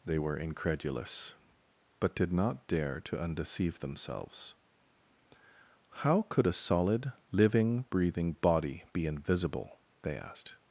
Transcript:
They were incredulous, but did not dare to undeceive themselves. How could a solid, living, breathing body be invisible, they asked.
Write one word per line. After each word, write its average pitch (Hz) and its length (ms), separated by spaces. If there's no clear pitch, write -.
They 80 160
were 76 180
incredulous, 76 960
but - 160
did 87 180
not 110 340
dare 76 340
to - 200
undeceive 82 580
themselves. 65 760
How 175 340
could - 240
a 87 60
solid, 104 580
living, 110 580
breathing 87 440
body 80 500
be 85 120
invisible, 78 720
they 73 160
asked. - 380